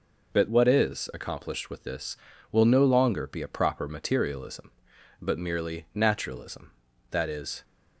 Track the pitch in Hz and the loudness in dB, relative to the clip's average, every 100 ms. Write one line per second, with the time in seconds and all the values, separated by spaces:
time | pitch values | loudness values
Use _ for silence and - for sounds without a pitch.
0 | _ _ _ 107 95 113 120 135 78 - | _ _ _ 2 4 4 4 4 2 -4
1 | - - - 76 - - - - - 67 | -10 -8 -8 -6 -6 -8 -8 -10 -8 -8
2 | - - - - _ 110 113 127 139 127 | -10 -14 -18 -20 _ 4 6 6 6 6
3 | 127 87 71 82 73 - 82 - 73 76 | 4 0 -4 -6 -8 0 0 0 -6 -6
4 | - - 82 69 55 - - _ _ - | -2 0 0 -4 -8 -12 -18 _ _ -20
5 | - _ 85 78 87 85 82 82 80 104 | -20 _ -4 -4 -2 -4 -4 -8 -8 0
6 | 110 104 - - - - - _ _ _ | 2 2 -6 -8 -12 -16 -18 _ _ _
7 | _ 87 82 76 71 - _ _ _ _ | _ -4 -2 -4 -8 -12 _ _ _ _